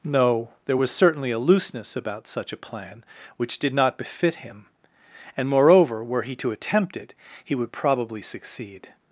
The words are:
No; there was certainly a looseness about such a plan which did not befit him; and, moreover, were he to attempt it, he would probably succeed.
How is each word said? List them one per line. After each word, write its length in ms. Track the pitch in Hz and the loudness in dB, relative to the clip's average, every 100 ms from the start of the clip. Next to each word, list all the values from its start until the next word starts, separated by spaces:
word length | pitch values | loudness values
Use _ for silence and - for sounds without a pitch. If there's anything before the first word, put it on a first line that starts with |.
No; 480 | 151 139 123 117 113 _ | 0 2 2 2 -4 _
there 120 | - | -4
was 160 | 131 131 | 0 0
certainly 400 | - 175 151 131 | 4 4 4 -4
a 80 | 117 | -2
looseness 560 | 135 190 - 123 104 | 2 2 2 -8 -8
about 320 | 127 107 104 - | -8 -8 -10 -8
such 260 | 117 101 | -10 -8
a 40 | - | -14
plan 460 | - 110 92 110 _ - - - | -14 -14 -14 -18 _ -20 -20 -8
which 220 | 120 - | -6 -2
did 160 | 143 | -2
not 240 | 139 131 - | 2 0 0
befit 380 | - - 170 - | -12 -2 -2 -2
him; 300 | 117 104 _ _ _ _ _ - - - | -18 -20 _ _ _ _ _ -20 -12 -6
and, 120 | 135 | 2
moreover, 560 | 139 143 190 151 110 | 6 8 8 6 -2
were 180 | 117 123 | -4 -4
he 140 | 110 127 | -4 -4
to 160 | 127 | -4
attempt 440 | 107 - 214 185 - | -4 -2 0 0 -8
it, 180 | - - - - | -14 -20 -20 -20
he 100 | - | -6
would 180 | 135 117 | -4 -4
probably 500 | - 147 131 113 110 | -2 0 0 -2 -8
succeed. 680 | - 101 - - 104 95 - _ _ | -10 -10 -10 -10 -12 -16 -20 _ _